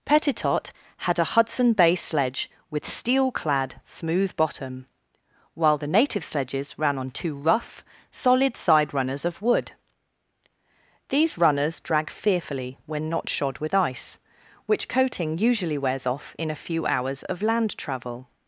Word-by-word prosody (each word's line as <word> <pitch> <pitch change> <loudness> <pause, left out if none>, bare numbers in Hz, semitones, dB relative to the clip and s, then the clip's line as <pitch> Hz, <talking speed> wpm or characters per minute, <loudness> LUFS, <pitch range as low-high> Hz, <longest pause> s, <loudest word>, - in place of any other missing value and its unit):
Petitot 295 -1 +2 0.3
had - - -1
a - - +1
Hudson 230 +1 +5
Bay 175 -4 +5
sledge 140 -6 -1 0.2
with 150 -2 -5
steel 260 +2 +2
clad, 135 - -2
smooth 180 +4 -2
bottom, 130 -4 -3 0.7
while 155 -2 +3
the 145 - -6
native 205 - +2
sledges 140 -1 -2
ran 145 -2 +1
on 130 0 -5
two 155 +3 -2
rough, 165 +11 -1 0.3
solid 260 +1 +3
side 155 -3 +4
runners 135 +2 -1
of 175 +2 -3
wood. 240 +3 +1 1.4
These 305 - +2
runners 150 -1 +2
drag 155 -1 -1
fearfully 140 -10 -2
when 155 0 -4
not 165 0 -3
shod 135 -2 -1
with 155 +4 -5
ice, 180 -10 0 0.5
which 430 - +1
coating 185 -12 0
usually 200 -8 +1
wears 135 -2 0
off 130 +4 -4
in 160 -1 -3
a 155 - -8
few 165 -1 -3
hours 135 +2 0
of 180 - -6
land 225 -1 +1
travel. 125 -1 -7
155 Hz, 145 wpm, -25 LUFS, 140-210 Hz, 1.4 s, Hudson